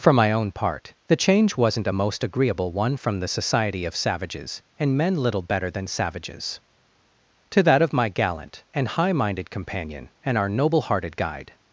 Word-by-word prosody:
For 165 - +8
my 110 -4 +6
own 110 -2 0
part, - - -4
the 165 - +7
change 200 +4 +4
wasn't 115 -3 +2
a 95 - +1
most 100 +1 -1
agreeable 125 -9 0
one 105 +9 0
from 120 -7 -3
the 90 - -4
society 100 -4 0
of 85 - -5
savages - - -4 0.2
and 140 -3 +2
men 175 +5 +2
little 120 -8 0
better 95 0 -2
than 95 0 -7
savages, - - -5 0.9
to 195 - +6
that 165 -1 +7
of 165 - +4
my 125 -5 +2
gallant 95 - -3
and 135 -4 0
high 165 +10 +1
minded 105 - -1
companion 85 - -8
and 130 -4 0
our 100 -1 +1
noble 150 +9 +2
hearted - - -2
guide. - - -5
110 Hz, 185 wpm, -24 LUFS, 95-140 Hz, 0.9 s, For